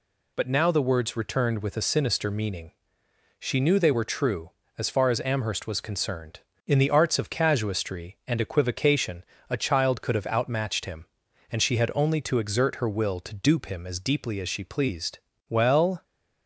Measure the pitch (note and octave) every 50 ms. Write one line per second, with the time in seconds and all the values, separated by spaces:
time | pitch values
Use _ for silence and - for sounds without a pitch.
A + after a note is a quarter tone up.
0 | _ _ _ _ _ _ _ - B2 B2 C3 C#3+ D#3+ F3 D#3+ D#3 C3 B2+ C3 B2
1 | A#2+ - - A#2 A2 - - C3+ B2 A#2 A#2 G#2 G2+ G#2 - A2 - - - D#3
2 | C#3+ A#2 - - - G#2 G2+ G#2+ G#2+ G#2+ F#2+ E2+ D#2+ D#2 _ _ _ _ _ _
3 | _ _ _ _ _ _ _ _ - - - C3 C3 D#3 F#3+ G3 F3 D#3 C3 A#2
4 | A2 - - - C#3+ B2+ G2+ E2+ E2 E2 _ _ _ _ _ - A2+ - - C3+
5 | C3 B2+ A#2+ A2 - C3 C3+ C#3 A#2 A2 G2+ - - - G#2 - - - G#2 -
6 | - - F#2 E2 D#2+ D#2 - - _ _ _ _ _ - D3 C3+ C3+ - D3 D3
7 | E3+ D#3+ - - A2 - - - D#3+ D#3+ D3+ A#2 G#2+ G#2 F#2+ - - - F#2 F2
8 | E2+ F2+ - _ _ - A#2+ A2 A2+ - - D3+ B2+ A#2+ A2+ - - D3 D3 C#3
9 | - - F2+ F2 - _ - _ _ _ B2+ A#2 - - D3 C3+ C3 C3 C3 -
10 | - - A#2 G#2+ F#2+ - A2+ A2+ - - A#2 A2 A2 G#2 - - - F#2+ E2 D#2+
11 | D#2+ _ _ _ _ _ _ _ _ _ - A2+ - - B2+ A2+ A#2 - - C#3+
12 | D3 D#3 D#3+ D#3 - - C3 A#2+ G#2 G2+ G2+ A#2 C3 C3+ - - B2 A2+ G2+ G#2+
13 | A2 G2+ F#2 F2 - - G#2+ G2 - C#3 E3 D#3 - - G2 F2 F2 F#2 F2+ F#2
14 | F#2+ B2 C#3+ D3 - B2 G#2+ G2 F#2 - - - F#2+ _ - - C#3 B2+ F#2 D#2+
15 | - - - - _ _ _ _ _ _ A#2 A2+ A2+ B2 C3+ D3+ E3 F#3 F#3 E3+
16 | _ _ _ _ _ _ _ _ _